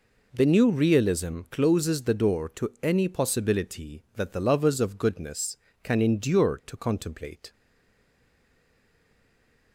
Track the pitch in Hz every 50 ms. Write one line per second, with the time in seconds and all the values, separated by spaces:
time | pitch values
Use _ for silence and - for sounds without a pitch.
0 | _ _ _ _ _ _ - - 135 147 165 208 247 247 180 135 147 170 165 135
1 | 110 98 90 82 92 85 85 82 85 _ - - 139 156 170 175 151 165 160 147
2 | 127 120 110 104 113 104 92 80 78 80 _ - 127 110 - _ - 156 180 190
3 | 190 180 180 - 135 127 - - 107 104 104 98 90 - - - 80 73 76 78
4 | _ _ _ - 98 90 - 92 92 117 143 143 147 151 139 127 117 98 101 101
5 | - 113 - - 80 73 73 - - - - _ _ _ _ _ _ - 120 113
6 | 110 113 113 104 101 135 175 196 151 95 71 67 _ - - - - 123 107 95
7 | - - 78 - 76 73 78 _ - - _ _ _ _ _ _ _ _ _ _
8 | _ _ _ _ _ _ _ _ _ _ _ _ _ _ _ _ _ _ _ _
9 | _ _ _ _ _ _ _ _ _ _ _ _ _ _